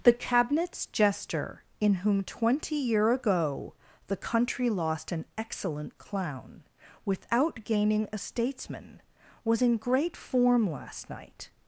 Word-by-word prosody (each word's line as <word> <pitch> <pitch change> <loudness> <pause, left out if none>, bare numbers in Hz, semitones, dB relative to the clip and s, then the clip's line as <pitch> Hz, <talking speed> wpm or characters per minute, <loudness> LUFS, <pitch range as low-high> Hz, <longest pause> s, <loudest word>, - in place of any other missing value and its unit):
"The 240 - +10
Cabinet's 245 +8 +1
jester, 205 -2 0 0.2
in 210 -1 +4
whom 195 +1 +1
twenty 250 +10 0
year 230 -6 +3
ago 185 - 0 0.3
the 195 - -1
country 240 +3 +1
lost 160 -6 -2
an 165 -2 -3
excellent 175 -9 -5
clown 180 -10 -6 0.4
without 235 - 0
gaining 215 0 +2
a 210 - -4
statesman, 250 +5 -5 0.4
was 230 0 +2
in 240 -2 +4
great 260 +9 +1
form 245 -5 +3
last 145 - -9
night...." - - -12
220 Hz, 125 wpm, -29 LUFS, 195-245 Hz, 0.4 s, The